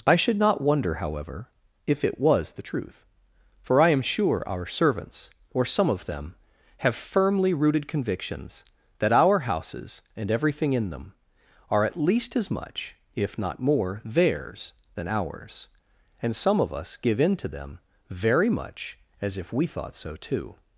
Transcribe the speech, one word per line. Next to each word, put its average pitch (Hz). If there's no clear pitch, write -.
I 147
should 202
not 214
wonder, 135
however, 76
if 147
it -
was 131
the -
truth; -
for 127
I 165
am 139
sure 139
our 90
servants -
or 127
some 160
of 92
them 76
have 123
firmly 190
rooted 151
convictions -
that 107
our 165
houses -
and 104
everything 143
in 113
them, 73
are 104
at -
least 214
as 220
much, -
if -
not 90
more, 113
theirs 117
than 87
ours, -
and 117
some 196
of 92
us 71
give 113
in 185
to -
them 71
very 113
much -
as 98
if 90
we 139
thought -
so 80
too. 80